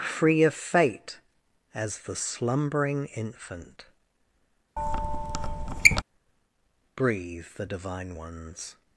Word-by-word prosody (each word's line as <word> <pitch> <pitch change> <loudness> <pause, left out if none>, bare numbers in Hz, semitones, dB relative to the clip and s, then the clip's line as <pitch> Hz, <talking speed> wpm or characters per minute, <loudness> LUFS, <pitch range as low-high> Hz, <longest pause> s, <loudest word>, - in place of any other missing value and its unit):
Free 160 -1 +3
of 160 -2 +6
fate - - +1 0.6
as 110 -2 -5
the - - -10
slumbering 145 +3 -1
Infant, 110 -6 -11 3.1
breathe 90 -10 -2
the 105 - -7
divine 90 -2 -9
ones. 80 +1 -13
105 Hz, 75 wpm, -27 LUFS, 90-140 Hz, 3.1 s, of